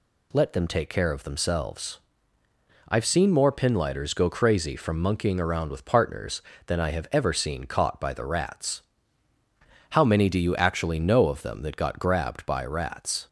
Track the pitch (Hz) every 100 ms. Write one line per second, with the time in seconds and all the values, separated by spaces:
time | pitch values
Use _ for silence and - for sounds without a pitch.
0 | _ _ _ 135 147 - 85 85 73 -
1 | 85 73 76 71 - 85 57 50 - -
2 | _ _ _ _ _ _ _ _ _ 117
3 | - 170 202 156 139 - 127 107 73 67
4 | 71 - 90 - 117 104 80 - - 82
5 | 92 107 107 92 82 82 78 67 - 120
6 | - - 52 - - - - 87 78 80
7 | 80 151 117 78 76 67 65 - 80 -
8 | 69 65 65 95 - - - - _ _
9 | _ _ _ _ _ _ _ - _ 160
10 | 139 104 98 90 87 - 90 - 85 80
11 | 85 123 82 71 - 52 76 - 76 -
12 | 87 90 62 - - 67 64 76 78 -
13 | - - -